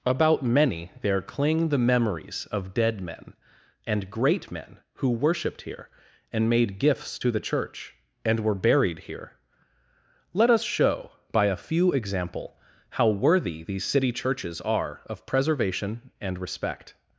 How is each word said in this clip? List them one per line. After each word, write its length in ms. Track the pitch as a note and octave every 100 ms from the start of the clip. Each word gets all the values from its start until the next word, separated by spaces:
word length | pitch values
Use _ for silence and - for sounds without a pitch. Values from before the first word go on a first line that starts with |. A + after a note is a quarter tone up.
About 360 | B2 C3 D#3+ D#3+
many 500 | B2 B2+ D3 E2+ E2+ -
there 200 | G2+ G2
cling 480 | - - D3 D#3+ E3
the 80 | C#3
memories 720 | A#2+ B2 A2+ E2+ - - -
of 260 | G#2 F#2
dead 280 | G#2 A2+ G#2+
men 320 | F2+ E2 - - _ _ _ _
and 240 | - G#2 F#2+
great 420 | A2+ C3 F3 -
men 280 | F2 - - _
who 160 | - C3
worshipped 500 | A#2 D3 E3+ - -
here 280 | - - - _ _ _ _
and 180 | A2+ A2
made 300 | A#2+ A2+ G2
gifts 400 | D3 C3+ - -
to 140 | B2
the 100 | G#2+
church 560 | - C#3+ - - - _ _ _
and 140 | A2 A2+
were 160 | G#2+
buried 460 | G2 A2+ C#3+ G2+ E2+
here. 360 | - D#2+ E2 _ _ _ _ _ _ _ _ _ _
Let 180 | F3+ A#3+
us 140 | A3+
show, 500 | - - B2+ F2 - _ _
by 140 | A2 G2+
a 100 | F#2
few 360 | - E3 F3+
example, 680 | C#3 G2+ F#2+ F2+ E2+ - _ _ _ _
how 180 | - A#2
worthy 540 | G2+ C3 F#3 A2+ D#2+
these 240 | E2 G2
City 260 | - C#3 B2+
churches 500 | A#2+ C3 C3+ E2+ E2
are 400 | G#2+ G#2+ D#2 D2 -
of 200 | A2 -
preservation 840 | C3 C#3 C#3+ G2 - G2+ A#2 A#2+ _
and 180 | G2 F2+
respect. 560 | F#2 - F#2+ D2 - _ _